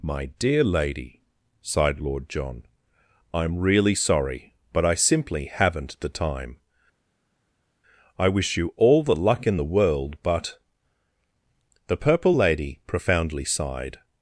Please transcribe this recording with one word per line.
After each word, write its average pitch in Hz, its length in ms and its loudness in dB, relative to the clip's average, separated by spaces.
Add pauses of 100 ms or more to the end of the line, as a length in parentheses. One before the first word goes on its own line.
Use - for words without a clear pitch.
"My 69 360 -6
dear 147 240 2
lady," 71 580 -2 (400)
sighed 73 380 0
Lord 69 280 -6
John, 65 380 -8 (720)
"I'm 82 240 -2
really 101 340 4
sorry, 67 600 -2 (180)
but 82 100 2
I 85 120 2
simply 87 500 0
haven't 80 540 -2
the 73 100 -6
time, 65 480 -6 (1600)
I 95 120 2
wish 95 260 0
you 85 220 -2
all 139 260 6
the 139 120 2
luck 98 300 0
in 101 120 2
the 73 100 0
world, 76 560 0
but" - 380 -4 (1300)
The 90 80 -2
purple 170 400 2
lady 80 540 0
profoundly 82 580 -2
sighed. 65 540 -6 (240)